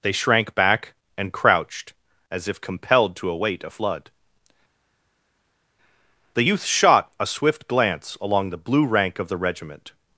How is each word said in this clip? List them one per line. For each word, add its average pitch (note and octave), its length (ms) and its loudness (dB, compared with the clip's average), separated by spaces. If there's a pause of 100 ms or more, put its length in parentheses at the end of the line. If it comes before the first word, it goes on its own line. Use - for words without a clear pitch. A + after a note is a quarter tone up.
They G2+ 100 -2
shrank A2+ 440 0
back G2 380 2 (240)
and F#2+ 160 -8
crouched - 600 0 (380)
as F#2 160 -6
if G2+ 140 -6
compelled G2 560 0
to F#2 120 -4
await F2 340 -4
a D#2+ 60 -12
flood. F#2+ 440 -6 (2250)
The A#2+ 100 2
youth F#3 240 0
shot D3 540 4
a G#2 60 0
swift - 420 -2
glance A2 540 0
along G2+ 280 0
the F2 80 -8
blue B2+ 280 0
rank G2+ 340 0
of F2+ 100 -6
the F#2+ 80 -4
regiment. E2+ 560 -6 (240)